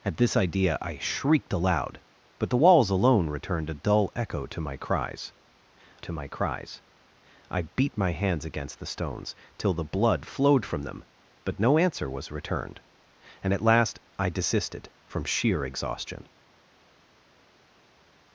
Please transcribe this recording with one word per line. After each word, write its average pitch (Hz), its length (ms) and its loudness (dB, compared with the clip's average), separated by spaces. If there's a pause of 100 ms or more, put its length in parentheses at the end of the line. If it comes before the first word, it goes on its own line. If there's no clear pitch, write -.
At 90 140 -2
this 120 180 2
idea 92 460 2
I 80 160 -6
shrieked - 560 0
aloud, 85 480 0 (380)
but 101 100 0
the 127 80 2
walls 139 340 6
alone 98 380 4
returned 76 420 -2
a 80 40 -4
dull 104 420 2
echo 82 300 -4
to 80 160 -8
my 71 160 -6
cries 65 560 -4 (640)
to - 160 -8
my 71 160 -6
cries. 62 540 -6 (680)
I 87 240 -4
beat 139 220 0
my 92 160 2
hands 82 320 0
against 76 340 -8
the 87 80 -10
stones, 65 480 -6 (240)
till 95 160 0
the 82 100 -2
blood 95 400 2
flowed 139 400 2
from 78 160 -4
them, 60 240 -8 (380)
but 90 160 -4
no 123 180 4
answer 160 320 0
was 67 220 -8
returned; 69 500 -6 (640)
and 95 100 2
at 98 80 -2
last 113 380 4 (180)
I 98 140 0
desisted - 580 -2 (160)
from - 180 -6
sheer 85 400 0
exhaustion. - 680 -8 (2000)